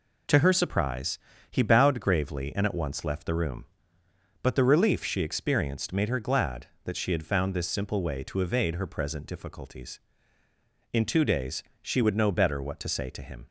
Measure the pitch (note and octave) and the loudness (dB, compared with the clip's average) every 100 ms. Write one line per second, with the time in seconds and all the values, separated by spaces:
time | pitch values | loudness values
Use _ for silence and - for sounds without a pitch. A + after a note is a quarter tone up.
0 | _ _ - D3+ E3+ F3+ F3 - C#2 B1+ | _ _ 2 4 6 2 2 0 0 -2
1 | C#2 - _ - _ - A2+ A#2 C#3+ B2 | -6 -8 _ -20 _ -2 4 6 6 4
2 | - E2+ C#2 C#2+ C#2 G2 G2+ E2+ D2+ - | 2 2 0 -4 -4 0 0 0 -4 -2
3 | D#2 C#2+ - E2 D#2 A#1 - _ _ _ | -4 -4 -2 0 0 -4 -12 _ _ _
4 | _ _ _ _ B2+ B2+ B2+ D3+ G#3 G#2 | _ _ _ _ 0 2 4 6 4 0
5 | - G2+ D#2+ - - C3 D2 C#2 - F#2+ | -2 -2 -2 -4 -2 0 0 -4 -4 -2
6 | G#2 B2 A2 C3 D#2 B1 - _ - F2 | -2 -2 0 0 0 -4 -12 _ -8 -6
7 | - E2 D#2 G2 F#2+ F2+ E2+ - G#2 G#2 | -2 -2 0 0 2 0 -2 -4 -2 -2
8 | F2 C#2 C2+ G2 F2+ B2 F2 E2 F2+ - | -2 -4 -4 -2 0 0 0 -2 -6 -4
9 | D2 D2+ D2 F2+ D2+ - C#2 C2 B1+ - | -4 -4 -8 -10 -10 -10 -12 -12 -12 -14
10 | _ _ _ _ _ _ _ _ _ A2+ | _ _ _ _ _ _ _ _ _ 0
11 | A2 D#3+ C#3+ D2+ C2 - - _ - C3 | 2 2 2 0 0 -8 -12 _ -4 2
12 | G#2+ G2+ G#2+ F2+ F2+ C#2+ C#2 D2 - - | 2 4 2 4 2 2 -4 -6 -6 -4
13 | C2 - C#2 B1+ A1+ | -6 -8 -12 -12 -14